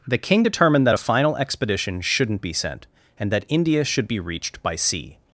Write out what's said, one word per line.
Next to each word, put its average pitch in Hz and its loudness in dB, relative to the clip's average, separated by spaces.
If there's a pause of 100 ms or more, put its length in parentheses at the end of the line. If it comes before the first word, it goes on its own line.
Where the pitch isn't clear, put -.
The 123 0
king 208 2
determined 156 4
that 110 6
a 101 4
final 139 0
expedition 98 -4
shouldn't 107 -2
be 85 -6
sent, 69 -6 (320)
and 101 -2
that 101 0
India 156 2
should 117 -2
be 113 -2
reached 85 -8
by 85 -4
sea. 71 -4 (160)